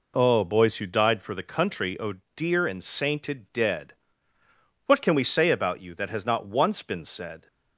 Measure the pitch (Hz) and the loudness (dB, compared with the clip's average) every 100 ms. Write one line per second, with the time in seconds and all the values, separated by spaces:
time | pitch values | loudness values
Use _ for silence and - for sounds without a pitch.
0 | _ 135 127 117 90 107 113 - 98 107 | _ 2 4 4 4 4 4 2 -2 2
1 | 107 110 - 95 - - 190 - 92 95 | 4 2 -4 -10 -6 -2 -2 0 -4 -4
2 | 107 92 _ - 165 175 170 92 - - | -8 -8 _ -8 -2 0 -2 -4 -6 -4
3 | 143 147 - 139 98 120 110 85 69 _ | -2 -2 -6 -10 -8 0 0 0 -8 _
4 | _ _ _ _ _ _ _ _ - 277 | _ _ _ _ _ _ _ _ 2 2
5 | - 151 123 - 170 117 92 90 90 85 | 4 2 2 2 2 2 0 -4 -10 -10
6 | 98 104 101 117 101 117 175 208 - 90 | -6 -4 -2 -2 -2 0 0 -2 -6 -8
7 | 76 - 87 82 _ _ _ | -8 -12 -12 -14 _ _ _